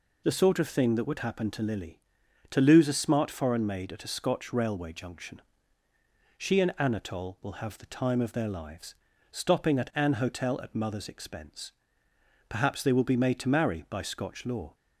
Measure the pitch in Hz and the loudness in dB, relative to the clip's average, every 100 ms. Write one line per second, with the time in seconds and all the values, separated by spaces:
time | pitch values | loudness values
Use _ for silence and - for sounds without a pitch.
0 | _ _ 160 - 185 185 156 - 120 113 | _ _ -2 4 4 4 0 2 2 2
1 | 117 151 120 - 107 - 107 107 82 - | -2 -4 -6 -4 -6 -2 -4 -4 -8 -16
2 | _ _ _ _ _ - 135 160 147 135 | _ _ _ _ _ 2 10 10 8 0
3 | - 147 - - 131 120 107 95 92 85 | 2 2 0 -2 0 0 0 -4 -8 -12
4 | - - - 123 - 123 113 98 85 82 | -10 -6 -4 -4 -4 -2 -2 -4 -8 -10
5 | 87 87 - 82 _ _ _ _ _ _ | -14 -14 -16 -18 _ _ _ _ _ _
6 | _ _ _ _ - 190 180 - 139 107 | _ _ _ _ 2 4 4 2 0 0
7 | - 92 92 92 104 - 110 - - - | -4 -8 -8 -8 -12 -8 -10 -12 -16 -4
8 | 127 123 117 120 110 90 76 78 - - | 0 0 0 -2 -4 -6 -10 -14 -18 -20
9 | _ _ _ - - 175 160 135 117 151 | _ _ _ -6 0 2 4 0 0 0
10 | 147 117 123 - 127 135 - 113 110 104 | 2 2 0 -2 -4 -4 -6 -4 -4 -4
11 | - - - 82 73 - - _ _ _ | -10 -14 -14 -14 -14 -16 -16 _ _ _
12 | _ _ _ _ _ 107 139 - 139 127 | _ _ _ _ _ -2 -2 0 2 4
13 | 120 123 127 123 127 147 151 82 - 101 | 4 4 2 2 2 2 2 -2 -6 -8
14 | 92 - 95 - 120 120 76 _ _ _ | -8 -6 -8 -8 -8 -8 -8 _ _ _